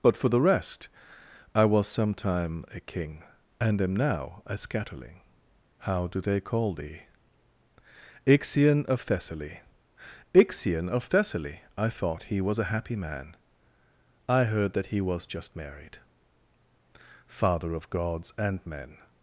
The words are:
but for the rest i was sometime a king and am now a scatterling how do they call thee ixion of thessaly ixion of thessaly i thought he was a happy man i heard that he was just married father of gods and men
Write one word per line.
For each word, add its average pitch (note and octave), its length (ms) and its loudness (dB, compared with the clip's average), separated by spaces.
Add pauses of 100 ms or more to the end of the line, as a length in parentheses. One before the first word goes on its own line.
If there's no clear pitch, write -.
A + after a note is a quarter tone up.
but A#2+ 160 4
for B2+ 120 0
the A#2+ 120 4
rest D#3+ 480 0 (640)
i A2 120 6
was G#2 220 4
sometime F2+ 800 -2
a - 100 -12
king D#2 440 -8 (360)
and G#2+ 220 2
am F#2 140 0
now G#2 500 -2
a G#2 120 -6
scatterling F2 640 -8 (580)
how F2+ 280 -2
do F#2 140 -2
they G2+ 200 0
call A2+ 320 0
thee D#2+ 300 -10 (1200)
ixion C#3+ 600 4
of B2+ 140 0
thessaly D#2 640 -4 (720)
ixion F2+ 560 4
of A#2+ 160 -2
thessaly F2 560 -2 (160)
i A2 120 0
thought E2 340 -4
he G2 180 -2
was G2+ 180 0
a G#2 60 0 (100)
happy A2+ 200 -6
man D#2 400 -8 (920)
i B2+ 180 4
heard G#2 280 2
that G2 140 0
he G2+ 140 0
was F2+ 260 -2
just - 280 -10
married D2 440 -14 (1300)
father E2+ 460 0
of D#2+ 160 -6
gods E2+ 480 -4
and G2+ 280 -2
men D2+ 340 -12 (240)